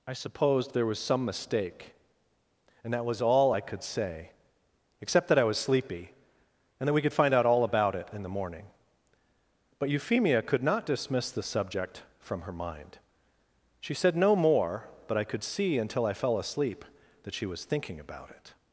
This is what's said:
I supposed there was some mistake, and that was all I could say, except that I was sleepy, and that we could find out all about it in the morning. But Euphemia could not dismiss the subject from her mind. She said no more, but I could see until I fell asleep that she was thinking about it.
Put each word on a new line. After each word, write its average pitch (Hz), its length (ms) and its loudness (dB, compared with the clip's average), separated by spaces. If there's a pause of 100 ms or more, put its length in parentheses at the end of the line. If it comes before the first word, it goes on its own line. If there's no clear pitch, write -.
I 131 60 -8
supposed 131 600 0
there 120 140 2
was 107 120 -2
some 127 260 0
mistake, - 680 -4 (880)
and 117 100 -4
that 120 120 -2
was 117 160 -2
all 127 320 6
I 101 100 2
could 98 220 -10
say, 82 480 -6 (680)
except 175 280 2
that 147 100 6
I 127 40 4
was 110 160 2
sleepy, 110 520 -2 (680)
and 131 80 -4
that 147 60 0
we 151 80 2
could 143 120 -2
find 139 220 4
out 120 100 4
all 120 200 4
about 104 320 2
it 87 160 -8
in 104 100 -10
the 92 60 -8
morning. 95 380 -8 (1120)
But 143 100 -4
Euphemia 147 520 2
could 123 220 -2
not 185 240 -2
dismiss 131 440 -4
the 110 120 -6
subject 95 600 -6 (160)
from 92 240 -8
her 92 100 -12
mind. 85 460 -12 (840)
She - 140 -8
said 180 200 2
no 196 220 4
more, 120 520 2 (200)
but 107 80 0
I 107 80 2
could 104 180 -6
see 180 360 -2
until 113 260 -2
I 104 80 0
fell 117 260 0
asleep 120 460 -4 (380)
that - 120 -12
she 107 120 -6
was 87 180 -8
thinking 120 340 -6
about 73 320 -16
it. - 240 -20 (180)